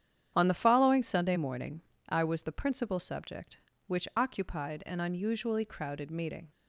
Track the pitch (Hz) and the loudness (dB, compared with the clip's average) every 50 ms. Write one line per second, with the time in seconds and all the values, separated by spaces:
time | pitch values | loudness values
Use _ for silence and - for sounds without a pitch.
0 | _ _ _ _ _ _ _ 170 175 180 180 - - 233 233 254 269 262 269 269 | _ _ _ _ _ _ _ 4 4 4 4 4 6 6 8 8 8 6 6 4
1 | 233 - - 180 175 185 180 175 151 131 127 123 127 135 147 165 _ _ _ _ | 4 2 2 2 2 2 2 2 0 -2 -2 -4 -6 -6 -8 -10 _ _ _ _
2 | _ - - 165 165 160 165 160 - 160 - - - 285 254 - 240 202 190 180 | _ -2 0 0 2 2 0 -2 -4 -6 -8 -2 -2 -2 -2 -2 -2 -2 -2 -4
3 | - - 139 143 - - - 87 - _ - _ _ _ _ _ _ - 180 180 | -2 -4 -6 -8 -8 -10 -10 -12 -12 _ -18 _ _ _ _ _ _ -4 -2 -2
4 | - - _ 220 254 254 - - 185 - - 160 143 151 151 156 - - 180 175 | -2 -2 _ -2 -2 0 -2 -6 -6 -4 -4 -6 -4 -6 -8 -8 -8 -6 -4 -4
5 | 175 175 180 175 196 220 226 220 - 233 220 220 220 _ - - 151 143 143 143 | -2 -2 -4 -2 -2 -2 -2 -2 -2 -2 -2 -2 -4 _ -6 -8 -6 -6 -6 -6
6 | 147 147 160 165 170 156 147 - 165 156 _ _ _ | -8 -6 -6 -6 -4 -6 -8 -10 -14 -18 _ _ _